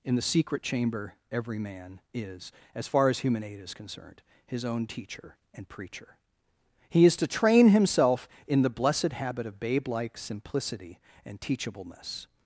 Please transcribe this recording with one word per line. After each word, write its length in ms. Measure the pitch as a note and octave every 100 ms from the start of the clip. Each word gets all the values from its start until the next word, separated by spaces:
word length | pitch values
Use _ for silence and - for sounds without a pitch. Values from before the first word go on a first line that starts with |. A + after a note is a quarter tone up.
In 120 | -
the 60 | B2
secret 420 | - E3+ D#3 C#3+
chamber 500 | - B2+ A#2+ A2 G#2 _ _
every 280 | A#2+ A#2 G#2+
man 400 | G#2 F#2 F#2 F#2 _
is, 380 | A#2+ G2+ F2+ - _ _
as 140 | A#2 -
far 220 | C#3 C3+
as 100 | B2
human 240 | C3+ A2+
aid 160 | G#2 G2+
is 160 | F#2
concerned, 480 | - G#2 - E2 - _ _
his 200 | _ B2
own 220 | A#2+ A#2 A2+
teacher 500 | - G2 - - _ _
and 160 | - G2
preacher. 480 | - F#2 - - _ _ _ _ _ _ _ _
He 160 | E3+
is 100 | E3+ -
to 100 | D#3+
train 420 | - A3 A#3 A#3
himself 580 | G#3 F#3+ - B2+ B2 - - -
in 160 | C#3
the 60 | C3
blessed 440 | A2+ C3+ D3 E3
habit 320 | C3 C3 B2
of 140 | A2+ G2
babe 280 | A#2 C3+ C3
like 300 | A#2 A#2 -
simplicity 840 | - G#2 - C#3+ - A2 F2 F#2 _ -
and 160 | - G#2
teachableness. 880 | - C3+ A#2 G2 F2 D#2+ - - - _